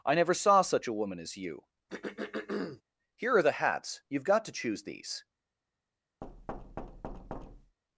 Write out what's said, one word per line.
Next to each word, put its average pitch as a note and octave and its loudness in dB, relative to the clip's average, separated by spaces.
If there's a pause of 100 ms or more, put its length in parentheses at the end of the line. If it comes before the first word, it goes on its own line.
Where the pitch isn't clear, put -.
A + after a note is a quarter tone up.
'I C#3+ 4
never E3+ 4
saw G3 8
such D3+ 2
a A#2+ -2
woman G2+ -2
as E2 -10
you! F2 -8 (1500)
Here A#3+ 0
are F#3 8
the C#3+ 6
hats. - -2
You've C3+ -2
got G#3+ 4
to C#3 -12
choose A2 -4
these.' - -12 (2750)